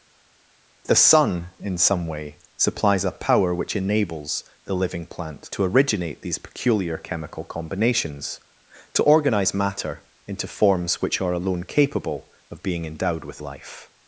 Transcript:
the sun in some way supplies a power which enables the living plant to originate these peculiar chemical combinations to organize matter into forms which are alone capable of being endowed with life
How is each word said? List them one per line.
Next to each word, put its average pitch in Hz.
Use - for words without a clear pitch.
the 113
sun 95
in 95
some 87
way 76
supplies 98
a 92
power 98
which 87
enables 95
the 98
living 90
plant 80
to -
originate 92
these 85
peculiar 98
chemical 80
combinations 82
to -
organize 135
matter 98
into 98
forms 92
which -
are 90
alone 87
capable 85
of 82
being 87
endowed 80
with 73
life -